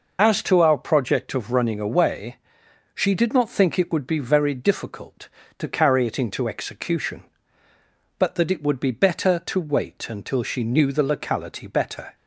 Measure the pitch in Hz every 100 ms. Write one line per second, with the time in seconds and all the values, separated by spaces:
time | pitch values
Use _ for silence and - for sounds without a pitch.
0 | _ - 220 208 - 180 160 143 - 151
1 | 127 135 - 135 104 123 120 104 107 143
2 | 151 78 107 - _ _ _ _ _ -
3 | 196 190 233 262 226 - 185 - 175 156
4 | 127 160 120 147 147 135 151 143 - -
5 | - _ - _ - _ 139 - 147 131
6 | 120 - 117 - 117 - - 104 - 170
7 | - - - _ _ _ _ _ _ _
8 | _ _ 185 - 160 185 147 139 135 117
9 | 190 170 190 175 - 190 151 139 - _
10 | - 107 - 131 117 - 113 131 139 139
11 | 139 147 - 107 85 - 98 151 - -
12 | - _